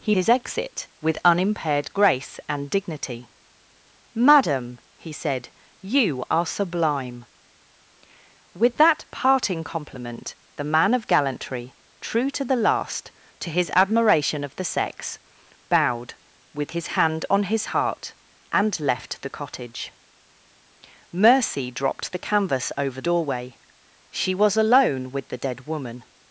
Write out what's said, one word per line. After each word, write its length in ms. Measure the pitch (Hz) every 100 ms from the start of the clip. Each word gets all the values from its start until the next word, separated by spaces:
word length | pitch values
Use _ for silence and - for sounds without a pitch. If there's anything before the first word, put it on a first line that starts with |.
He 120 | -
his 180 | 196 180
exit 580 | 247 - - - - - _
with 160 | 156 156
unimpaired 680 | 175 170 190 214 160 147 139
grace 480 | - 202 131 - - -
and 220 | 143 143
dignity. 600 | 196 185 151 - 117 127 _ _ _ _ _ _ _ _
"Madam," 640 | 220 247 - 185 135 120 123 _ _
he 160 | 165
said, 380 | 147 151 131 - _ _ _
"you 420 | 190 269 214 127 -
are 160 | 160 220
sublime!" 800 | - 190 170 160 143 127 123 117 _ _ _ _ _ _ _ _ - _ _ _
With 240 | 170 240 -
that 280 | 320 302 -
parting 540 | - 262 269 - 165
compliment 720 | 165 170 151 135 120 120 - - _ -
the 80 |
man 300 | 147 156 185
of 140 | 247 -
gallantry 680 | 165 139 131 - 127 123 _ _ _
true 300 | - 226 262
to 140 | -
the 120 | 254 247
last 540 | 190 123 - - - _ _ _
to 100 | 170
his 220 | 156 170
admiration 680 | - 185 220 226 165 - 147
of 120 | 143 -
the 80 |
sex 540 | 185 - 110 - - - _ _ _ _ _
bowed, 460 | 165 143 120 123 - _ _ _
with 160 | 147 143
his 240 | 170 -
hand 320 | - 165 156 -
on 140 | 202
his 240 | 185 214 -
heart, 400 | 151 127 - - - _ _ _
and 280 | 180 214 -
left 440 | 143 123 - -
the 100 | 139
cottage. 580 | - 143 - 120 - - _ _ _ _ _ _ _ _ _ - - _
Mercy 600 | 175 214 262 - - 127
dropped 400 | 127 139 - -
the 120 | 180
canvas 480 | - 208 190 131 - -
over 240 | 139 127
doorway. 540 | 143 175 147 123 127 - _ _ _ _ _
She 240 | - -
was 220 | 185 208 214
alone 560 | 220 254 214 135 127
with 160 | 135 -
the 160 | 127
dead 220 | 139 123 131
woman. 400 | 156 127 120 - _ _